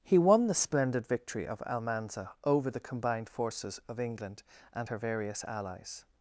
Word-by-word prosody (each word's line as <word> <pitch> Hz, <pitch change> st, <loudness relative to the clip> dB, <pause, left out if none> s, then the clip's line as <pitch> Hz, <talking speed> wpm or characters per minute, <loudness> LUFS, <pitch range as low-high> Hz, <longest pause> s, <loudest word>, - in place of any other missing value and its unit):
He 190 Hz, -, +6 dB
won 210 Hz, +7 st, +9 dB
the 200 Hz, -, +2 dB
splendid 130 Hz, -7 st, +3 dB
victory 120 Hz, 0 st, -3 dB
of 110 Hz, -3 st, -7 dB
Almanza 110 Hz, -5 st, -4 dB
over 145 Hz, -2 st, +3 dB
the 125 Hz, -, -6 dB
combined 120 Hz, -3 st, -3 dB
forces 110 Hz, -4 st, -4 dB
of 120 Hz, 0 st, -9 dB
England 110 Hz, -4 st, -6 dB, 0.3 s
and 120 Hz, +1 st, -5 dB
her 115 Hz, -3 st, -5 dB
various 110 Hz, -2 st, -3 dB
allies. 100 Hz, -5 st, -8 dB
115 Hz, 165 wpm, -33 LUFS, 110-130 Hz, 0.3 s, won